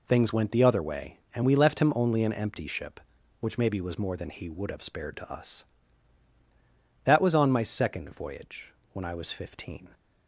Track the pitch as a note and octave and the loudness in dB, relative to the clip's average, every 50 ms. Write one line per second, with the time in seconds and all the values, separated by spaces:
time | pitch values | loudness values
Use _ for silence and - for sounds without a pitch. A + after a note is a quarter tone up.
0 | _ - B2+ A#2+ A#2 A2 - A2+ A2 G#2 - A#2 B2 B2+ A2+ G2 D#2 D#2 D2 C#2 | _ 4 4 4 4 4 2 0 0 2 4 6 6 6 6 4 -2 -2 -6 -6
1 | C#2 - - _ _ _ - A#2 B2 C3 C#3 C#3 D3 D3+ - - D#3+ D3+ C3+ A#2+ | -8 -12 -16 _ _ _ -4 0 2 4 6 6 6 4 4 4 2 2 4 2
2 | A#2+ A#2+ A2+ A2+ A2+ A2 - - G#2+ G#2 - - D#2 - - - D2+ D2 _ - | 0 2 2 2 0 0 -2 -2 -6 -6 -6 -8 -10 -8 -8 -8 -10 -10 _ -18
3 | - _ _ _ _ _ _ _ - A2 - - A#2+ A2+ G2+ G2 F2+ F2+ E2+ - | -20 _ _ _ _ _ _ _ -6 -6 -2 0 0 0 0 -2 -4 -4 -4 -4
4 | G#2 F#2+ F2+ E2+ F2 D2+ - - F2 E2 D#2 F2 G2+ - D#2 D2+ - - - F2+ | -2 -4 -2 -4 -6 -10 -10 -10 -10 -10 -8 -6 -6 -8 -6 -8 -10 -8 -8 -6
5 | D2+ D2 - - - - - - - - - - - _ _ _ _ _ _ _ | -8 -8 -10 -10 -10 -10 -12 -12 -10 -12 -14 -14 -14 _ _ _ _ _ _ _
6 | _ _ _ _ _ _ _ _ _ _ _ _ _ _ _ _ _ _ _ _ | _ _ _ _ _ _ _ _ _ _ _ _ _ _ _ _ _ _ _ _
7 | _ - C#3+ - F#3+ F3+ D#3 D#3 D3 C#3 C3 A#2+ A2+ - - - B2+ A2 - F#2 | _ 4 4 6 4 2 4 4 4 4 4 2 2 0 2 2 2 0 -2 -8
8 | D#2+ - - - - C#2+ C#2 C#2+ C#2 _ - - - - _ _ _ _ _ G2 | -12 -12 -12 -12 -10 -10 -10 -12 -14 _ -18 -18 -18 -20 _ _ _ _ _ -8
9 | F#2 E2+ F2 E2+ E2 - - - F2 - - - - - E2 - - - - _ | -8 -6 -6 -6 -6 -6 -6 -8 -10 -12 -12 -14 -12 -12 -14 -14 -16 -20 -20 _
10 | _ _ _ _ _ | _ _ _ _ _